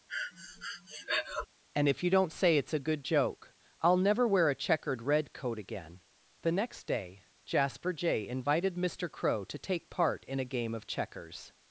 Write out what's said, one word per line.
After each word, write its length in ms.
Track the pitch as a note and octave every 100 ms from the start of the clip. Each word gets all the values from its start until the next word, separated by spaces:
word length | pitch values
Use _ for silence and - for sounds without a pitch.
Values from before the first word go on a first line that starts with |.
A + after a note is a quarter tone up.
| _ C6+ C6+ C6+ - - C6+ - - - - - - - - _ _
And 140 | D3 D3
if 160 | C3+
you 60 | F3
don't 220 | F#3+ F3
say 260 | - F3+ D#3
it's 160 | -
a 60 | D3+
good 240 | C3+ D3+
joke, 500 | - D#3 A#2 - - _ _ _
I'll 160 | E3+ F#3
never 320 | F#3+ G#3 A#3+
wear 220 | G3 D#3+
a 60 | C3+
checkered 460 | - D#3+ D3+ B2
red 300 | A#2 D3+ D3
coat 260 | - B2+ A2
again." 440 | F#2+ G#2 D#2+ F2+ _ _ _ _
The 100 | E3+
next 340 | F3 A#3+ - -
day 380 | B2 F2+ F#2+ _ _ -
Jasper 480 | D#3 C#3 - F3+
Jay 340 | E3+ F3 A#2+ G2+
invited 480 | B2+ B2+ D#3 F#3+ F3
Mister 320 | F3+ - E3+
Crow 360 | - D#3+ A2 G2
to 120 | D3+
take 320 | - F3+ _
part 340 | - D#3 G2 -
in 120 | C3+
a 60 |
game 300 | B2+ B2+ A#2
of 120 | A2+ -
checkers. 680 | - G#2+ F#2+ E2 - - _ _